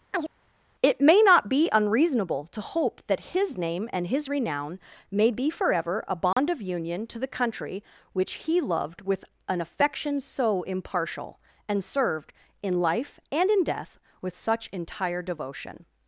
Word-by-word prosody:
It - - +4
may 325 +9 +9
not 355 - +8
be 295 +8 +4
unreasonable 215 - +3
to 215 - -5
hope 330 +11 -2
that - - -2
his 370 - 0
name 175 +6 -3
and 180 -1 -2
his 280 +8 -1
renown 175 - -3 0.3
may 215 +4 +4
be 255 +6 -1
forever 205 - 0
a 190 - -1
bond 190 - +1
of 330 -9 -2
union 175 +2 -4
to 230 - -5
the 265 - -2
country 230 -6 -3 0.3
which 185 0 -2
he 335 +3 +2
loved 170 - -3
with 195 -1 -2 0.2
an 180 -2 0
affection 285 - 0
so 220 -8 0
impartial, 185 -2 -5 0.3
and 200 -2 0
served, 190 - -1 0.3
in 180 -3 0
life 215 - -1
and 360 +6 +3
in 400 -5 +4
death, - - -5 0.2
with 185 -1 -6
such 225 0 0
entire 180 0 -4
devotion. 155 -6 -8
205 Hz, 155 wpm, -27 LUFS, 180-280 Hz, 0.3 s, may